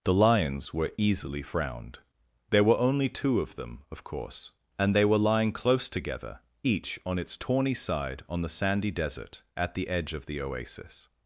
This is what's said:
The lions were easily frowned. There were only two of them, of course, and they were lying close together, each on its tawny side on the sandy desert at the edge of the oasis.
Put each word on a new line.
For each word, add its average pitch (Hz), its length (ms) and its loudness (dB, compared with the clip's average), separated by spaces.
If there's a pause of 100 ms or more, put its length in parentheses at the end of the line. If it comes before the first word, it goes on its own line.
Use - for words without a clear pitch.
The 95 100 4
lions 92 600 4
were 78 240 -2
easily 82 460 0
frowned. 64 580 -6 (500)
There 104 140 6
were 110 140 6
only 135 320 2
two 127 300 0
of 76 160 -4
them, 58 360 -12
of - 120 -14
course, - 480 -8 (260)
and 98 180 2
they 104 100 8
were 107 120 6
lying 107 360 4
close 127 360 0
together, 64 520 -8 (220)
each - 420 0
on 90 120 -2
its 87 200 -4
tawny 131 360 0
side 69 560 -4
on 85 140 -2
the 80 60 -2
sandy 98 420 0
desert 76 520 -6 (120)
at 87 200 -4
the 92 140 -2
edge 85 240 -2
of 73 140 -8
the 71 140 -6
oasis. - 680 -8 (160)